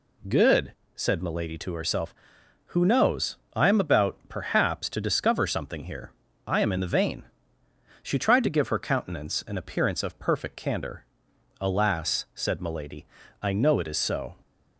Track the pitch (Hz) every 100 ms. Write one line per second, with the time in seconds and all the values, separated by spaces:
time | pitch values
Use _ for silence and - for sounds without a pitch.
0 | _ _ 98 135 247 147 71 - _ -
1 | - 92 90 82 82 82 - 82 - 98
2 | 85 _ - - _ _ _ 175 180 254
3 | 139 71 - - _ 113 151 214 160 120
4 | 101 - - 104 - 214 110 82 - -
5 | 101 - 226 220 98 - 71 80 87 76
6 | - _ _ _ - 175 139 92 90 143
7 | 202 57 - _ _ _ _ _ _ -
8 | - 135 - 254 226 147 127 107 - 135
9 | - 80 76 - - 101 - - 120 92
10 | 95 - - 156 - - 143 104 69 -
11 | _ _ _ _ _ _ 98 95 107 85
12 | 78 - - - - 87 85 80 73 73
13 | - - - _ 104 98 143 117 78 76
14 | - 80 64 - _ _ _